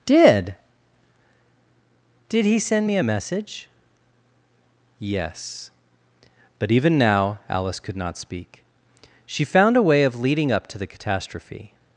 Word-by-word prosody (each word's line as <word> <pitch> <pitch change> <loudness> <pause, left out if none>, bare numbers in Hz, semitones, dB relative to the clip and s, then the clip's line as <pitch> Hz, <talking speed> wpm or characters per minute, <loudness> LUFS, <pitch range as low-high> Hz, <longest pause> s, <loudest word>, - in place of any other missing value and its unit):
'Did 300 +2 +6 1.7
did 225 -1 +1
he 220 +2 +3
send 215 0 0
me 205 -1 -1
a 185 - +1
message?' 145 - -5 1.3
'Yes.' 80 - -8 0.9
But 105 - -3
even 155 +7 +3
now 105 -4 +2
Alice 95 0 -4
could 105 - -11
not 90 -3 -8
speak. 90 -1 -14 0.6
She - - -3
found 190 - +4
a - - +6
way 145 -8 +4
of 125 -3 -1
leading 140 +2 0
up - - -2
to - - -13
the - - -8
catastrophe. - - -9
130 Hz, 125 wpm, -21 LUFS, -, 1.7 s, Did